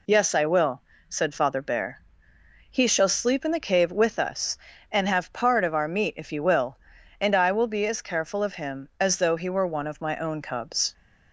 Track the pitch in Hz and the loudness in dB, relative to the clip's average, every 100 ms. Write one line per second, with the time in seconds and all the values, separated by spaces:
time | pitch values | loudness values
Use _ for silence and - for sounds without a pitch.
0 | - 208 196 160 151 180 151 127 _ - | 4 2 4 0 2 2 2 -2 _ -20
1 | _ - 156 - 143 135 135 117 101 139 | _ -4 -4 2 0 0 -2 -2 -4 -8
2 | - _ _ _ - - - - 247 - | -20 _ _ _ -20 -20 -8 0 2 4
3 | 196 - 240 269 311 330 - 180 170 180 | 2 2 0 0 0 -4 2 2 2 2
4 | 220 - 139 - - - - - _ 208 | 0 2 -4 -4 -8 -8 -14 -20 _ -2
5 | 190 185 175 - 240 240 175 156 151 185 | 2 0 -2 0 2 2 2 0 -2 -2
6 | 190 - - 151 165 160 123 - - - | -4 -6 -8 -2 2 2 2 -6 -20 -20
7 | - - 208 196 180 208 233 208 208 220 | -20 -4 0 2 2 2 0 -2 -2 -4
8 | - 170 160 202 208 196 143 135 135 _ | -4 -6 -4 -4 -4 -4 -8 -8 -12 _
9 | 190 - 170 165 180 185 180 151 147 151 | -2 2 0 0 -2 -2 -2 -2 -6 -6
10 | 156 - 160 156 143 123 113 - - - | -6 -4 -4 -6 -6 -8 -6 -4 -4 -6
11 | _ _ _ | _ _ _